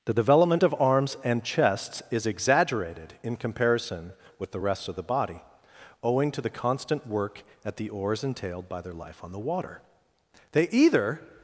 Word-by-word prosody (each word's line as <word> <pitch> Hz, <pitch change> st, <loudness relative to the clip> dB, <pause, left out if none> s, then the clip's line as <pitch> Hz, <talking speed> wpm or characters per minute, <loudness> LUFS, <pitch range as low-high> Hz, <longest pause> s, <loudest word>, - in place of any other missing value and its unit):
The 115 Hz, -, 0 dB
development 165 Hz, -, +6 dB
of 180 Hz, -, +5 dB
arms 135 Hz, 0 st, +3 dB
and 120 Hz, -1 st, 0 dB
chests 120 Hz, -, 0 dB
is 115 Hz, -1 st, -2 dB
exaggerated 85 Hz, -5 st, +1 dB
in 115 Hz, +1 st, -5 dB
comparison 115 Hz, -7 st, -1 dB, 0.3 s
with -, -, -8 dB
the -, -, -7 dB
rest 100 Hz, +1 st, -3 dB
of -, -, -8 dB
the -, -, -8 dB
body, -, -, -2 dB, 0.6 s
owing 135 Hz, +5 st, +1 dB
to 145 Hz, 0 st, -6 dB
the -, -, -3 dB
constant 130 Hz, +3 st, -3 dB
work 100 Hz, -2 st, -5 dB, 0.2 s
at 105 Hz, -, -6 dB
the 110 Hz, -1 st, -7 dB
oars 105 Hz, +2 st, -3 dB
entailed 90 Hz, -9 st, -6 dB
by 90 Hz, -, -7 dB
their 90 Hz, 0 st, -12 dB
life 85 Hz, -, -15 dB
on 85 Hz, -, -13 dB
the 100 Hz, -, -10 dB
water. -, -, -5 dB, 0.7 s
They 155 Hz, +3 st, +3 dB
either 290 Hz, +8 st, +4 dB
115 Hz, 175 wpm, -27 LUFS, 100-135 Hz, 0.7 s, development